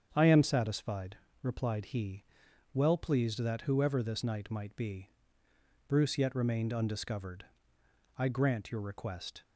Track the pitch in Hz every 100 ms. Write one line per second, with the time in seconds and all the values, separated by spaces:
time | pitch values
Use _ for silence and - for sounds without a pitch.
0 | _ - 160 156 139 135 107 104 - 101
1 | 95 - _ _ 131 - 120 107 104 123
2 | 101 98 _ _ _ _ _ 131 147 170
3 | - 135 117 107 117 113 - 135 143 135
4 | 113 110 117 107 101 107 101 - 113 95
5 | 95 _ _ _ _ _ _ _ _ 143
6 | 147 - 131 131 120 113 113 117 110 104
7 | - 104 92 90 - _ _ _ _ _
8 | _ - 131 123 139 117 - 113 101 -
9 | 110 90 - - _